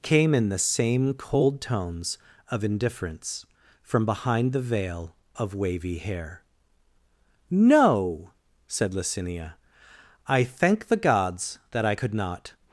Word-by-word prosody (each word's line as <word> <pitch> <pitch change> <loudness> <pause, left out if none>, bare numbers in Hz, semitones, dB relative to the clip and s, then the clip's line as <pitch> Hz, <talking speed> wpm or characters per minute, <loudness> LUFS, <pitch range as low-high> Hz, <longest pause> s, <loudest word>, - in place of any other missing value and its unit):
came 155 0 +4
in 115 -6 +3
the 95 -1 -3
same 125 +6 +2
cold 140 0 +1
tones 85 -7 -4 0.3
of - - -4
indifference 105 -5 -4 0.4
from 115 -3 +1
behind 115 +3 0
the 135 - 0
veil 90 -9 -4 0.2
of 110 -4 -5
wavy 90 -3 -4
hair. 90 -2 -9 1.1
"No!" 200 - +5 0.4
said 95 - -1
Licinia. 90 -3 -5 0.7
"I 135 -2 +4
thank 175 - +1
the 230 0 +3
gods 95 - +1
that 115 -2 -1
I 105 -1 +2
could 115 +1 -4
not. 90 -4 -6
110 Hz, 125 wpm, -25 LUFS, 90-130 Hz, 1.1 s, No